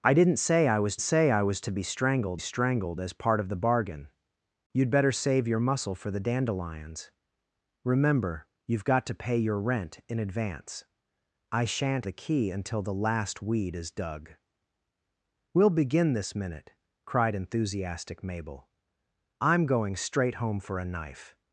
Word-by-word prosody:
"I 130 - +7
didn't 175 +2 +7
say 165 -2 +5
I 110 -5 +4
was 105 -1 0
say 160 +2 +5
I 105 -3 +4
was 100 -1 0
to - - -5
be 100 0 -3
strangled 100 -4 0
strangled 120 -5 -1
as 90 -1 -5
part 110 +4 +1
of 100 -3 -3
the 105 - -4
bargain. 100 -9 0 0.6
You'd 130 -2 +2
better 140 -1 +5
save 130 +1 +2
your 115 -1 +1
muscle 125 -6 0
for 105 +3 -7
the 100 0 -4
dandelions. 90 -10 -4 0.7
Remember, 125 - +2 0.2
you've 115 -3 -2
got 130 -1 +3
to - - -4
pay 120 -1 -2
your 110 -3 0
rent 105 -8 -3
in 115 -1 -4
advance. 105 - -5 0.7
I 120 +1 +2
shan't 135 +1 -1
the 95 -3 -7
key 130 - -1
until 100 +3 -4
the 100 +1 -4
last 110 0 -1
weed 100 -4 -2
is 85 -1 -7
dug." 80 0 -9 1.2
"We'll 200 +5 +8
begin 160 -1 +3
this 100 -4 -3
minute!" 90 -7 -8 0.3
cried 115 -3 +1
enthusiastic 95 -3 -4
Mabel. 75 -7 -10 0.7
"I'm 165 +2 +5
going 110 -8 0
straight 125 +3 0
home 110 -4 -3
for 95 -1 -6
a 90 - -6
knife." 80 -6 -10
105 Hz, 160 wpm, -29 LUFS, 95-125 Hz, 1.2 s, We'll